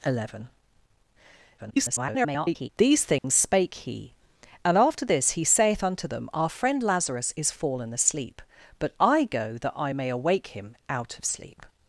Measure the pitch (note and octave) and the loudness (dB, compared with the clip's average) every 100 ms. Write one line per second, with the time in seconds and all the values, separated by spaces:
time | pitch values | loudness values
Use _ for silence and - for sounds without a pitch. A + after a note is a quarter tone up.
0 | C#3+ B2 G#2+ G#2 B2+ _ _ _ _ _ | 0 -2 -4 -10 -16 _ _ _ _ _
1 | _ _ - - _ _ G#3+ C4+ - - | _ _ -20 -20 _ _ -4 -2 -2 -2
2 | - C4 A#3 C#3+ D3+ E3 C3 - E3+ G3 | -2 0 0 0 -2 -4 -8 2 4 4
3 | - D3 C3+ - - G3 F3+ - - A2 | 2 0 2 0 2 2 2 -4 -10 -10
4 | G#2+ _ _ _ - - F3 F3+ C#4 - | -12 _ _ _ -20 -4 2 4 4 2
5 | B3 D#3 - - D#3+ - G#3+ G#3+ F#3+ F#3 | 0 2 2 0 2 4 4 2 -2 -4
6 | D3+ A#2 A#2+ D#3+ D#3+ - B3+ C#4 A3 F3+ | -6 -8 -6 -2 -2 0 0 0 2 0
7 | F3 B2 - - D3+ - D3+ B2+ A2+ A#2 | 0 -4 -4 -4 -4 -2 -4 -2 -6 2
8 | - D3+ A#2+ - - - - - D#3 _ | 2 2 -8 -12 -20 -20 -20 -6 -6 _
9 | G#3+ D#4 C4+ A#2 A2 A#2 C3+ C#3 C#3+ C#3 | 4 6 2 -2 -4 -4 -4 -2 -4 -2
10 | B2+ B2 D3 F#3+ - - G2+ A#2 - B2+ | -2 0 2 0 -2 -14 -14 -18 -6 -6
11 | A#2 - - - - - - _ | -6 -8 -6 -6 -10 -20 -20 _